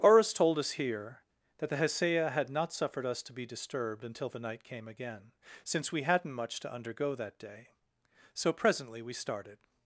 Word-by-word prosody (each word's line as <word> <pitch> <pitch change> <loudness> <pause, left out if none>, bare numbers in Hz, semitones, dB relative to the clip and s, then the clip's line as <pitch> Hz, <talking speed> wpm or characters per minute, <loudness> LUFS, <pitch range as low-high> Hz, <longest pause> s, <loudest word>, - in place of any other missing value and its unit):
Oros 220 +1 +11
told 165 -6 +5
us 145 - +1
here 115 -3 -4 0.4
that 150 - -3
the 145 - 0
Hesea 165 +1 +3
had 145 -4 +1
not 160 +4 -1
suffered 140 -4 -2
us 120 -1 -1
to 125 - -14
be 125 0 -7
disturbed 115 -2 -5
until 120 +1 -6
the 125 - -10
night 115 0 -7
came 115 -4 -11
again 110 -1 -10 0.3
since 165 -4 0
we 160 -3 0
hadn't 175 0 +3
much 115 -1 -4
to - - -8
undergo 120 +4 -3
that 130 - -7
day. - - -15 0.7
So 165 - +3
presently 140 - +2
we 120 +2 -8
started. 100 -2 -6
130 Hz, 190 wpm, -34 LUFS, 115-160 Hz, 0.7 s, Oros